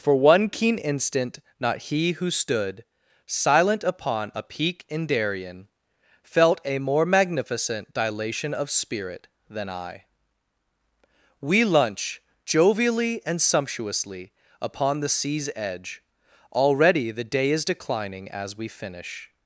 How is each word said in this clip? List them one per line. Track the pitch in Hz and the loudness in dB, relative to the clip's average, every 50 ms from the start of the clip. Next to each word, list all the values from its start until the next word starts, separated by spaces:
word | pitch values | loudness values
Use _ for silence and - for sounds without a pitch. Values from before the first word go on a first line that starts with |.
For | - 147 143 | 4 4 4
one | 131 135 147 165 190 214 208 | 6 8 8 8 8 6 0
keen | - - 226 226 233 202 | -2 0 0 0 0 0
instant | - 147 143 139 - - - 135 127 123 - - _ _ _ _ | -2 -4 -2 -2 -2 -2 -2 -2 -4 -4 -8 -14 _ _ _ _
not | 127 120 - | -2 -2 -2
he | - - - 147 151 165 175 165 | -2 -4 -4 -2 0 0 0 0
who | - 180 180 | -2 -2 -2
stood | 165 - - - 131 110 101 98 95 107 - _ _ _ _ _ _ _ _ | 0 -2 0 0 0 0 0 -4 -6 -10 -20 _ _ _ _ _ _ _ _
"Silent | - - - - 151 139 160 175 202 214 208 - | -6 -4 0 4 6 6 6 6 4 2 0 -2
upon | 185 180 - - 139 117 110 107 104 _ | -4 -4 -2 -4 -2 -2 -2 -4 -4 _
a | 113 | -10
peak | - _ - - 151 175 175 - - _ | -10 _ -4 -2 -2 -2 -2 -6 -12 _
in | 151 160 165 | -6 -6 -2
Darien" | 147 143 117 107 104 98 95 92 90 90 92 95 _ _ _ _ _ _ _ _ _ _ _ _ | 0 0 0 0 0 -2 -4 -8 -10 -12 -16 -20 _ _ _ _ _ _ _ _ _ _ _ _
felt | - - 170 165 165 175 - - | -2 4 4 4 4 4 0 -2
a | 139 135 135 | -4 -4 -4
more | 135 135 139 151 165 | -2 0 0 0 2
magnificent | 175 190 190 196 180 170 143 120 - 123 113 - - 113 107 95 _ _ | 4 4 2 2 2 0 -4 -4 -4 -6 -4 -4 -4 -6 -8 -8 _ _
dilation | 131 113 110 107 107 110 113 113 - - 147 | -2 -2 -2 -2 -4 -6 -4 -4 -6 -6 -6
of | 143 - 143 139 | -4 -6 -4 -2
spirit | - - - _ - 104 95 90 87 - - _ _ _ _ | -2 -2 -2 _ -6 -6 -6 -8 -10 -12 -18 _ _ _ _
than | _ 107 107 101 95 | _ -10 -8 -8 -6
I. | 92 90 87 87 87 98 _ _ _ _ _ _ _ _ _ _ _ _ _ _ _ _ _ _ _ _ _ _ _ _ _ _ _ _ | -8 -8 -8 -10 -12 -14 _ _ _ _ _ _ _ _ _ _ _ _ _ _ _ _ _ _ _ _ _ _ _ _ _ _ _ _
We | 139 139 180 220 240 | -2 2 2 4 4
lunch, | 214 170 147 131 110 98 - - - - - _ _ _ _ _ | 6 6 6 4 4 -2 -8 -8 -10 -10 -12 _ _ _ _ _
jovially | - - 156 170 196 220 202 240 240 233 226 233 233 233 226 _ | 0 4 6 6 6 6 4 2 0 2 0 -2 -2 -4 -4 _
and | 156 170 170 | -6 -2 0
sumptuously, | - - - 156 139 - - - 113 101 98 - - 101 95 92 92 - _ _ _ _ _ _ | 0 2 2 2 0 -2 -8 -6 -6 -4 -4 -4 -6 -6 -10 -12 -14 -16 _ _ _ _ _ _
upon | - 117 - - 143 139 143 151 | -10 -10 -4 -2 -2 -2 0 -2
the | 147 139 | -2 -2
sea's | - - - 143 151 151 143 143 - | -2 -2 -2 -4 -4 -4 -4 -6 -6
edge. | 107 107 98 92 90 92 - - - _ _ _ _ _ _ _ _ _ _ | -6 -6 -6 -6 -8 -12 -14 -16 -16 _ _ _ _ _ _ _ _ _ _
Already | - 123 135 143 139 135 156 175 190 156 120 113 | -2 2 2 2 4 6 6 4 4 4 -2 -2
the | 107 113 120 | -6 -6 -6
day | 107 - 135 135 139 | -2 -2 0 2 2
is | 151 156 - | 0 0 0
declining | 190 180 - - - 127 110 104 98 95 95 95 | -2 -4 -4 -4 -6 -4 -4 -4 -6 -8 -12 -12
as | - - 101 98 101 98 | -12 -10 -8 -8 -8 -8
we | 107 113 | -10 -10
finish. | 110 - - 113 98 90 87 - - - - - _ _ _ _ | -10 -10 -12 -12 -12 -12 -12 -12 -12 -14 -14 -16 _ _ _ _